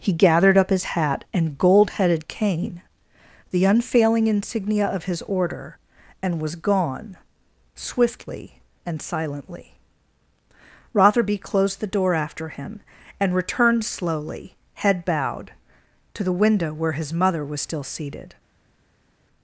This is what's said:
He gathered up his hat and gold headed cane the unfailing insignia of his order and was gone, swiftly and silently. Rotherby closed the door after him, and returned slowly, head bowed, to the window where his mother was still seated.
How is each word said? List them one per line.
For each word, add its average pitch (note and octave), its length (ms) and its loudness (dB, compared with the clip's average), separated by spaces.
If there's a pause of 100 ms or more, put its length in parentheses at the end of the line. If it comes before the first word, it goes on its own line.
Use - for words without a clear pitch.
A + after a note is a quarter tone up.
He F3+ 120 0
gathered F3 440 6
up F#3+ 140 4
his F#3 120 2
hat D3 480 -2
and D#3+ 280 -2
gold G3 320 6
headed F3 360 0
cane F3 540 -4 (680)
the F3+ 140 2
unfailing A3+ 600 4
insignia G#3 600 -2
of F#3+ 160 -4
his F3 200 -4
order D#3+ 540 -4 (460)
and F3 180 -2
was D#3 140 -4
gone, F3+ 640 -2 (580)
swiftly - 760 -4 (320)
and E3 160 -6
silently. D#3+ 720 -8 (1200)
Rotherby G#3 440 4
closed G3 440 -2
the G#3+ 60 -4
door F#3 280 0
after D#3+ 320 -6
him, - 320 -10 (400)
and F#3 160 0
returned A#3 480 2
slowly, D#3 720 -6 (200)
head F#3+ 280 2
bowed, D3+ 480 -2 (600)
to - 100 -6
the F3+ 80 0
window F3+ 420 2
where D#3 200 -2
his D3 200 -6
mother E3+ 320 0
was D3 160 -6
still D3 260 -6
seated. - 500 -10 (1080)